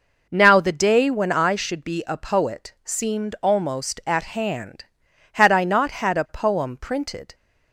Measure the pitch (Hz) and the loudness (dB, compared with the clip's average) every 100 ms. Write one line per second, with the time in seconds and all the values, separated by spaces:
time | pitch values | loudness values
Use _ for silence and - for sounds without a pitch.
0 | _ _ _ 180 202 196 180 151 202 226 | _ _ _ 6 8 8 4 0 2 4
1 | 269 233 185 165 170 202 - 165 170 170 | 2 -2 -2 0 0 -2 -6 -8 -8 -8
2 | - 156 - 196 139 - - _ - - | -6 -10 -2 0 0 -6 -16 _ -10 -6
3 | 220 214 214 - 185 208 160 131 - - | -4 -4 -6 -4 0 0 -2 -6 -8 -8
4 | - 165 - 226 220 131 98 - - _ | -4 -4 -4 -6 -6 -6 -10 -18 -20 _
5 | _ _ _ - 208 190 180 208 277 - | _ _ _ 4 6 6 2 0 0 -4
6 | 208 170 151 - 214 196 131 123 - 269 | -2 -2 -4 -2 -2 0 -4 -8 -8 -6
7 | 277 - - - _ _ _ | -6 -12 -18 -20 _ _ _